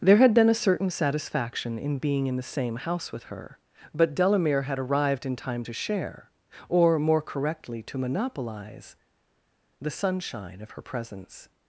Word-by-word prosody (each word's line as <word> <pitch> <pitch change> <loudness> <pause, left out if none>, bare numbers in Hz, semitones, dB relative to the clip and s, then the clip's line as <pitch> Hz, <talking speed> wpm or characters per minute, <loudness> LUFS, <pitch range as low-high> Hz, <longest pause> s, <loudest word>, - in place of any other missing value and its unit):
There 195 +3 +9
had 255 -1 +8
been 225 -1 +8
a 225 - +5
certain 195 -4 +2
satisfaction 140 -7 -2
in 145 +3 -3
being 140 -1 0
in 130 -1 -1
the 130 - -2
same 125 -3 -4
house 170 +6 -4
with 115 - -10
her, - - -13 0.3
but 160 -1 +3
Delamere 175 -7 +3
had 135 -1 -3
arrived 140 0 0
in 130 - -2
time 120 -1 -5
to 115 - -9
share 210 - -4 0.4
or, 170 -2 +5
more 155 +1 +3
correctly, 145 -6 -5
to 135 - -9
monopolize, 125 - -5 0.9
the 150 +2 -3
sunshine 120 - -4
of 110 - -13
her - - -12
presence. 115 -7 -10
140 Hz, 165 wpm, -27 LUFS, 125-170 Hz, 0.9 s, There